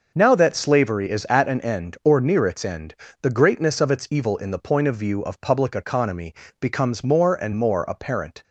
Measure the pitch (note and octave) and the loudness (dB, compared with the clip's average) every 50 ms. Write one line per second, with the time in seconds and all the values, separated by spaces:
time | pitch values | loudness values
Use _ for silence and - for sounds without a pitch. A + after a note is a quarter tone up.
0 | _ _ _ D#3+ G3+ B3+ C4 F3 E3+ D3 - - - D3 D3 C#3+ C3+ A2 A2 G2+ | _ _ _ 4 6 6 6 6 4 2 2 -2 2 4 4 4 4 2 0 -2
1 | G2 F#2+ G#2 G#2+ - - A#2+ C3+ C#3 - C3 B2 - A#2 A2 F#2 E2+ F2 - - | -2 -2 -2 -4 0 2 2 2 2 2 -2 -4 -2 -4 -4 -4 -6 -10 -14 0
2 | _ D3+ D3+ C3+ B2 D3 G3 F3+ A2+ F2+ E2+ - - G2 F2 D#2+ D#2 E2+ - _ | _ 4 4 4 4 2 2 2 2 0 -2 -4 -8 -8 -8 -8 -10 -14 -16 _
3 | - - - _ - C3+ A#2 B2 C#3+ F#3+ - - D#3+ D#3 - - D3+ C3+ C#3 C3 | -20 -20 -14 _ -4 -2 2 4 4 4 4 2 -2 -2 0 0 0 0 0 -4
4 | - - D3 D3 B2 A2+ G2+ - - G2 F#2+ F2 - - D3 C#3+ D3 C#3+ A#2+ G#2 | -2 -4 -4 -2 -2 -2 -2 -2 -4 -6 -6 -8 -2 -2 0 0 2 0 -2 -2
5 | G#2 G#2 G2+ G2+ - - G2 _ - - C3 C3+ C3+ B2 - G2+ - - - B2 | -4 -4 -2 -2 -4 -6 -10 _ -8 -6 -2 -2 -2 -2 -2 -6 -6 -4 -2 -2
6 | A#2+ G#2 F2+ F2 E2+ E2 - - - - _ _ - A#2+ - - C3+ B2 A#2 - | -2 -2 -4 -8 -10 -12 -14 -18 -20 -20 _ _ -8 -6 -2 -2 -2 -2 -2 -4
7 | - B2+ D3 E3 F3 F3+ F#3 - - G#2+ G#2 G#2+ A#2 A2+ G2 F2 - - F#2+ _ | -2 0 2 2 2 0 0 -2 -4 -6 -4 -2 -2 0 0 -2 -4 -4 -8 _
8 | - - C3 G2+ D#2+ E2 _ - _ _ | -8 -6 -6 -6 -6 -8 _ -20 _ _